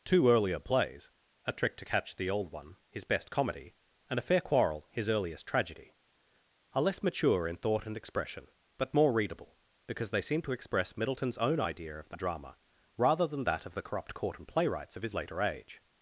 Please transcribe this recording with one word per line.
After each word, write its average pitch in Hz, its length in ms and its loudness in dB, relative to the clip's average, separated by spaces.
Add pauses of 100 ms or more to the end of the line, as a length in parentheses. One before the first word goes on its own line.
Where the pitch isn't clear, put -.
Two 160 260 6
earlier 101 300 6
plays, 80 520 0 (340)
A 127 60 0
Trick - 260 -2
to - 80 -12
catch - 300 -2
the 92 140 -2
Old 95 220 -2
One, 78 260 -14 (120)
his 98 140 -12
best - 260 -2
comedy, - 460 -2 (340)
and 123 80 -2
A 123 60 -2
Fair 175 180 2
Quarrel, 85 480 2
his 107 180 -4
earliest 98 380 -2
tragedy, - 480 -4 (800)
are 135 80 2
less 180 220 0
mature 110 440 2
in 85 100 -4
thought 110 280 0
and 110 100 -6
expression, - 520 -8 (320)
but - 160 -4
more 147 180 6
readable, - 440 -2 (280)
because 113 240 -4
they 101 120 0
seem 151 200 -2
to 135 120 -4
express - 440 -2
Middleton's 127 400 -2
own 147 220 2
idea 80 400 -4
of 78 100 -16
the - 80 -12
drama 80 400 -4 (400)
rather 156 280 4
than 143 200 -4
that 82 200 0
of 90 80 -12
the 98 80 -4
corrupt - 320 -6
court - 240 -4
and 80 100 -16
playwrights 104 500 -2
of 101 80 -6
his 101 120 -4
later 82 280 -4
age. 78 400 -4 (200)